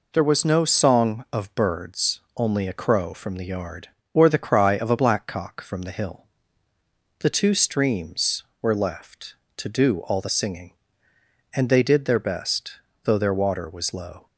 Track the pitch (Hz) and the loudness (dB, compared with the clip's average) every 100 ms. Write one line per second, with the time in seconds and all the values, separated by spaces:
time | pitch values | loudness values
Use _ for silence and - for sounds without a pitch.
0 | _ 160 147 147 156 156 160 - 143 123 | _ 0 2 2 2 2 2 4 6 6
1 | 113 110 - 117 98 - 101 85 90 - | 4 -2 -6 -6 -6 -2 0 -2 -8 -4
2 | - - _ - 113 104 95 - - 107 | -4 -4 _ -4 -2 0 -2 -4 2 2
3 | 87 85 104 90 92 92 87 82 - _ | 2 -8 -8 -8 -6 -8 -8 -14 -18 _
4 | _ 160 160 151 - 113 98 101 113 117 | _ 4 6 4 2 4 4 2 0 2
5 | 127 104 - 98 90 - - 95 90 92 | 4 2 -2 -8 -8 -16 -10 -8 -8 -6
6 | 98 - _ _ _ _ _ _ _ _ | -8 -8 _ _ _ _ _ _ _ _
7 | _ _ 147 - 202 196 - 139 139 104 | _ _ -2 0 0 0 -2 0 0 -2
8 | 82 - - - _ _ 92 104 95 80 | -6 -6 -4 -6 _ _ -2 0 -2 -4
9 | - - - _ _ - 107 110 135 90 | -18 -20 -20 _ _ -12 -6 2 2 2
10 | - 98 95 - 107 90 90 _ _ _ | -2 -4 -2 -4 -4 -8 -14 _ _ _
11 | _ _ _ _ _ - 127 131 123 143 | _ _ _ _ _ -2 2 2 4 0
12 | 135 117 101 85 - - - - _ _ | 2 -2 -2 -8 -6 -8 -8 -20 _ _
13 | - 107 101 95 98 92 82 90 - 92 | -2 0 0 0 -2 -2 -8 -8 -8 -8
14 | 87 87 _ | -14 -18 _